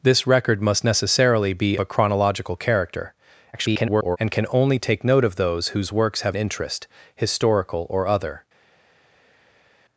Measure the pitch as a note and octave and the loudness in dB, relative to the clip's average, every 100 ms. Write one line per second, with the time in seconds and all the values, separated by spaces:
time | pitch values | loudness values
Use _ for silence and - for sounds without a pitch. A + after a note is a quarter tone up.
0 | B2+ A2 B2+ B2+ A#2+ G#2 G#2 G2+ A2+ G#2 | 4 2 4 2 2 0 2 2 0 0
1 | G2 - B2+ A2+ G2 F#2 G#2 G2 G2 - | 0 2 2 2 0 0 0 0 -2 0
2 | G#2 G2+ G2+ G2+ - F#2 - G#2+ F2 - | 2 2 2 0 -8 -4 0 0 -2 -8
3 | F2 _ _ - _ - - G#2+ A2+ G#2+ | -12 _ _ -20 _ -6 -2 0 2 2
4 | F2+ F2+ A2 - A2 B2+ C3+ C3 - G#2+ | 0 -2 0 -2 0 2 2 0 0 0
5 | A#2+ C3+ A#2 F#2 F2+ E2+ - G#2+ F#2 G#2 | 4 4 2 0 -2 0 -4 -4 -2 0
6 | A2 - G#2 F#2+ G#2 - D2+ - - - | -2 -2 -4 -2 -4 -4 -8 -8 -14 -20
7 | - - A2 - A#2 G#2+ F2+ E2+ E2+ F#2+ | -20 -6 -4 0 2 2 0 -6 -4 -2
8 | F#2 G2+ D#2+ C#2+ _ _ _ _ _ _ | 0 -2 -2 -10 _ _ _ _ _ _
9 | _ _ _ _ _ _ _ _ _ | _ _ _ _ _ _ _ _ _